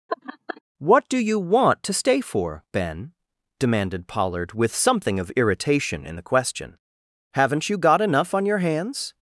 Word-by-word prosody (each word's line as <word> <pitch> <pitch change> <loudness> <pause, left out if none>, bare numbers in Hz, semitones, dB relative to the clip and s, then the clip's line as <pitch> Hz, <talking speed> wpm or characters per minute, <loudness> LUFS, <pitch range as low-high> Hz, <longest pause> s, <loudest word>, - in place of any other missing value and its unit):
"What - - +5
do 260 - 0
you 215 -2 +1
want 215 +7 +3
to 200 - -2
stay 255 +7 +2
for, 80 - -5
Ben?" 90 - -5 0.5
demanded 100 -8 -1
Pollard 90 -1 -4
with 115 +1 -1
something 215 - +2
of 90 - -6
irritation 130 - 0
in 80 +3 -12
the 85 - -12
question. 130 +5 -2 0.6
"Haven't 145 +6 +1
you 205 - -1
got 165 +3 +5
enough 190 -3 +1
on 195 0 +1
your 210 +1 +1
hands...." 175 - -3
145 Hz, 155 wpm, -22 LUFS, -, 0.6 s, What